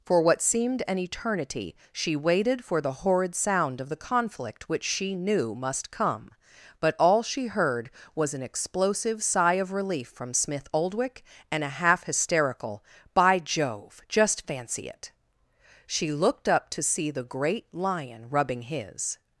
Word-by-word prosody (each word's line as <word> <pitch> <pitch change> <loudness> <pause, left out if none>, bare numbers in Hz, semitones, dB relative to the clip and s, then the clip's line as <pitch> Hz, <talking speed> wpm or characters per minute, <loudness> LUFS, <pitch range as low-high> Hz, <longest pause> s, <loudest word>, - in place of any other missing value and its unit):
For 175 -2 +5
what 165 0 +5
seemed 240 +2 +2
an 190 0 -1
eternity 175 - -4 0.2
she 160 - -1
waited 200 - +2
for 170 -8 -1
the 135 -2 -5
horrid 185 -2 +2
sound 170 -12 +1
of 135 +1 -8
the 155 - -4
conflict 235 +6 -3
which - - -3
she 195 0 -1
knew 180 - 0
must 130 +3 -4
come, - - -2 0.5
but 160 -1 +2
all 195 +7 +7
she 245 +3 -3
heard 135 - -1 0.2
was 150 -2 0
an 140 - -7
explosive 200 - -1
sigh 180 -4 +5
of 190 0 -2
relief 190 -10 -3
from 125 0 -11
Smith 140 +1 +1
Oldwick 210 +11 -2 0.3
and 155 0 0
a 140 0 -6
half 175 0 +5
hysterical 135 - +1 0.3
"By 185 0 +7
Jove! 145 - -3
Just 215 -1 +3
fancy 125 -7 -6
it!" - - -14 0.7
She 160 - -1
looked 150 - +1
up - - +3
to - - -4
see 160 -6 +2
the 130 -4 -6
great 145 - -3
lion 155 -11 -4
rubbing 130 -3 -1
his 140 +3 -5
170 Hz, 160 wpm, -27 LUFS, 140-195 Hz, 0.7 s, all